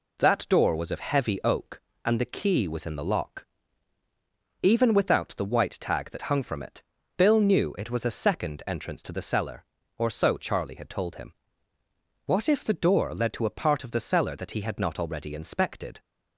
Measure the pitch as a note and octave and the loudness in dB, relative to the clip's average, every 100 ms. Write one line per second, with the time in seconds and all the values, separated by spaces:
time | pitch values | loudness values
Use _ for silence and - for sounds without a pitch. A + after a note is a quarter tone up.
0 | _ - D3 - - F#3 G#2+ D#2+ E2 F2 | _ 2 4 4 2 4 4 2 -2 -4
1 | - C#3+ A#2 G2 A#2 F2 - - _ _ | 0 0 2 0 2 0 -2 -20 _ _
2 | - A#2 A#2+ - G3+ E3+ F2+ D#2+ E2 D2+ | -2 0 -2 0 2 2 0 -2 -4 -4
3 | D#2+ G#2 - - _ _ _ _ _ _ | -2 -2 -4 -12 _ _ _ _ _ _
4 | _ _ _ _ _ _ F#3 A3+ B3 G3+ | _ _ _ _ _ _ 2 4 4 4
5 | G3 C3 - - G2+ A#2 G2+ - - D#2 | 2 0 0 -6 0 2 0 -2 -2 -2
6 | C#2+ - - C#3+ - D2 C2+ - _ _ | -2 -10 -2 -2 -2 -8 -8 -14 _ _
7 | _ - F#3+ A3 G3+ F3+ D#2+ - G#2 A#2+ | _ 2 4 6 4 4 2 -4 -4 -2
8 | A#2+ - - - E2 D2 - F2 - D#2 | 0 2 0 0 -6 -6 -6 -6 -6 -8
9 | - F#2 - A#2 D2+ A#1+ _ _ _ _ | -6 -4 0 0 -2 -10 _ _ _ _
10 | A#2 - D3+ E2+ - G2 D2 C2+ D2 - | 0 2 2 0 -2 -2 -2 -10 -8 -4
11 | F2 - - _ _ _ _ _ _ _ | -4 -6 -16 _ _ _ _ _ _ _
12 | _ _ - F#3 C4 C#4+ - F#3 E3+ F#3+ | _ _ -2 0 2 0 0 2 2 2
13 | D2+ E2+ A2+ - A2 - D3+ D3 A#2 A#2 | 0 -2 -2 0 -2 0 0 0 -2 -2
14 | - F3 G2+ D2 F#2 A2 G#2+ G#2 F2+ - | 0 0 0 -4 -6 -4 -4 -2 -4 -2
15 | E2+ D#2 D2+ D2+ E2 - F#3 - - - | -4 -4 -6 -6 -4 -2 -4 -4 -12 -12
16 | _ _ _ | _ _ _